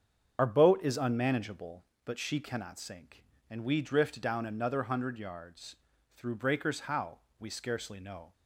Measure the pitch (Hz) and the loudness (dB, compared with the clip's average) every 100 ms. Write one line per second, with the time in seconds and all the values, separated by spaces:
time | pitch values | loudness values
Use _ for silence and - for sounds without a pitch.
0 | _ _ _ - 127 107 165 190 147 123 | _ _ _ 2 4 10 8 8 2 0
1 | 127 117 127 127 104 92 87 90 _ _ | 0 2 2 0 -2 -10 -12 -14 _ _
2 | - 120 - 151 - 123 90 - - 90 | -10 -6 -4 -4 -4 -6 -6 -12 -14 -16
3 | 76 - _ _ _ 113 117 151 135 143 | -18 -20 _ _ _ -8 -2 -2 4 4
4 | 147 - 117 117 113 107 120 139 110 127 | 4 0 -2 -2 -4 -2 0 0 0 -2
5 | 127 117 101 87 85 - - - _ _ | -2 -6 -10 -10 -14 -16 -18 -20 _ _
6 | _ - 120 110 127 147 156 - - 147 | _ -8 -6 0 2 2 0 -4 -4 -4
7 | 87 - _ _ 107 - 123 117 - 98 | -4 -10 _ _ -12 -8 -4 -4 -4 -12
8 | 95 92 80 _ | -10 -12 -14 _